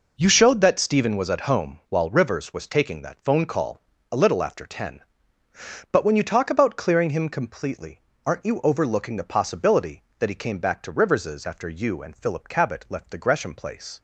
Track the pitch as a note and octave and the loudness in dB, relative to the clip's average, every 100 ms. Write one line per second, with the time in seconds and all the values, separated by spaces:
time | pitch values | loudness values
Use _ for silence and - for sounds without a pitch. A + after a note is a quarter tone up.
0 | _ - F3+ - A3+ B3 F3+ - - C#3+ | _ 0 2 6 6 6 4 4 0 2
1 | A#2 G2+ F#2 F2 - B2 D2+ D2+ _ F#2 | 2 0 -2 -2 0 0 -2 -12 _ 0
2 | E2 C3 C#3+ E2 - - - D3+ C#3 D#2+ | 2 2 2 0 -4 -12 -2 -2 -2 -6
3 | C#2 - - D3+ D#3+ F#2 B1+ - _ _ | -12 -6 0 0 0 -2 -4 -8 _ _
4 | _ B2 G3+ G#2 D2+ - D2+ - F#2+ C2 | _ 2 2 2 -2 -6 -16 -10 -10 -10
5 | _ _ _ _ _ - - - - C#3 | _ _ _ _ _ -20 -18 -18 0 2
6 | G3+ G#3+ G#3 A3 B3+ D4+ C#4+ - - E3+ | 4 2 2 0 2 4 4 2 0 2
7 | E3+ D3+ D#3+ C#3+ A#2+ - C#3+ - D#2+ C#2 | 2 -2 -4 -4 -8 -6 -6 -6 -12 -18
8 | _ _ - E3+ G#3 A3+ - D3 C#3+ G#2+ | _ _ -4 -2 -2 0 0 0 0 -2
9 | - G#2+ - A2 G2 F2 G3+ G#3 E2 C#2+ | -2 -8 -2 -2 -2 0 2 2 0 -14
10 | _ _ G#2+ G2+ A#2+ G2 F#2+ E2+ - E2+ | _ _ -4 -4 -6 -2 -2 -4 -6 0
11 | G#3 C3 D#2+ D2 F2 D#2+ F2 E2 A#2 E2 | 2 2 -2 -10 -10 -8 -10 -6 -4 -4
12 | D2+ - A#2+ E2+ - - E3+ D2 - F2+ | -10 -6 -6 -6 -6 -2 -2 -2 -8 -10
13 | _ E2+ B2 D3+ F#2 D2+ D2 A1+ - - | _ -4 0 0 -2 -10 -14 -12 -18 -16